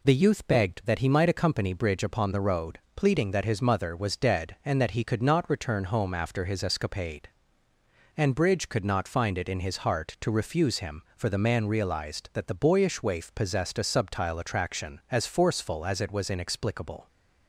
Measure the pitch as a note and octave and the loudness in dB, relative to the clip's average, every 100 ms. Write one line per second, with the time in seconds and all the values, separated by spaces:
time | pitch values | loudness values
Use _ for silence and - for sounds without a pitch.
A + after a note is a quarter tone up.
0 | C#3 C3 G3 G#3 - B2+ G2 - - A2 | 6 6 6 4 2 4 4 -2 -2 2
1 | C3 D3 F3 - E3+ C#3 G2 F2+ A2 F#2 | 4 4 4 4 2 2 -2 0 0 0
2 | G#2 - G2+ G2 G2 F2 E2 - _ - | -2 0 0 0 0 0 -2 -12 _ 0
3 | G3+ F#3 G2+ G2 G#2+ G#2 B2 A2 E2+ E2+ | 2 2 0 0 0 0 2 2 -2 -4
4 | G2+ - B2+ F#2 D#2+ - C#3+ C3+ A#2 A#2 | -6 0 2 2 -2 -10 -2 0 2 0
5 | A2+ A2+ B2+ E3 - D3 - G#2 F2+ A2+ | -2 0 2 2 0 -4 0 -2 0 -2
6 | F#2+ F2 E2 - F2+ F#2+ F#2 - G#2 G2 | -2 -2 -4 -4 -4 -2 -2 -2 -2 -4
7 | E2+ D2+ - _ _ _ _ _ _ _ | -6 -8 -16 _ _ _ _ _ _ _
8 | _ - D3 B2+ F3 F#3 - A2 G2 G2 | _ 0 2 4 2 2 0 -2 0 0
9 | - C3 A2 F2+ F2 F#2 F#2 - A#2 E2+ | 0 0 0 0 -2 -2 -4 -2 -2 -2
10 | D#2 - - A2 - E3+ D3 - E2+ D2+ | -4 -6 -2 0 0 0 0 0 -6 -10
11 | _ _ A2+ G2 A2 A#2+ G#2 A2 F#2+ D#2+ | _ _ -2 2 2 2 2 0 0 -2
12 | D2+ - - - - - D3+ F#3+ F#3+ - | -6 -10 -8 -8 -6 0 4 4 2 0
13 | A2 E2+ - - G2+ F#2+ F2+ - G#2 C3+ | -2 -2 -6 -6 -2 0 -2 -4 0 0
14 | G2 - E2+ E2 - G#2 F2 - D2+ C#2+ | -2 -2 -4 -4 -4 -4 -4 -6 -10 -14
15 | _ B2 - - F3+ - - D#2+ F2 G2 | _ -4 -2 2 2 2 -6 -6 -4 -2
16 | G#2 G2+ F#2+ F#2 - - A2+ - F2 D2 | -2 -2 -2 -4 -4 -4 -4 -4 -10 -10
17 | - _ _ _ | -16 _ _ _